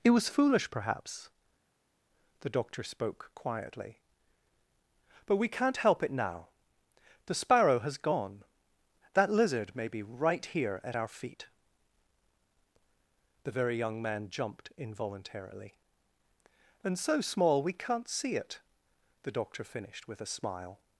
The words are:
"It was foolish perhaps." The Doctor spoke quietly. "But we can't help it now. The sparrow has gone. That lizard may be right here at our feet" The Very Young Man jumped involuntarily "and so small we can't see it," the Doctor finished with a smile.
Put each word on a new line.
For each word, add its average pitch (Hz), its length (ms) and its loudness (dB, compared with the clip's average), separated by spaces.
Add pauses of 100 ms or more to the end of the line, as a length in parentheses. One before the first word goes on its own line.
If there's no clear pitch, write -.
"It 240 80 10
was 240 180 6
foolish 285 420 4
perhaps." - 580 -6 (1120)
The 135 100 -6
Doctor 120 320 -2
spoke - 520 -8
quietly. 110 640 -8 (1300)
"But 202 100 4
we 226 140 0
can't 262 280 0
help 208 240 4
it 147 100 -2
now. 98 360 -4 (800)
The - 80 -4
sparrow 185 460 6
has 139 180 -6
gone. 101 460 -2 (680)
That 196 180 4
lizard 165 460 2
may 117 120 -4
be 110 140 -6
right 131 440 0
here 110 380 -2
at 120 120 -6
our 113 140 -2
feet" - 400 -14 (1900)
The 139 100 -6
Very 123 240 0
Young 113 260 -2
Man 107 280 -4
jumped - 480 -6
involuntarily 101 1000 -10 (1080)
"and 180 160 -2
so 302 220 2
small 151 420 4
we 185 100 -2
can't 240 340 -4
see 240 280 -4
it," - 260 -6 (640)
the 101 80 -6
Doctor 110 320 -4
finished 104 440 -12
with 110 140 -10
a 104 100 -8
smile. 90 480 -8 (200)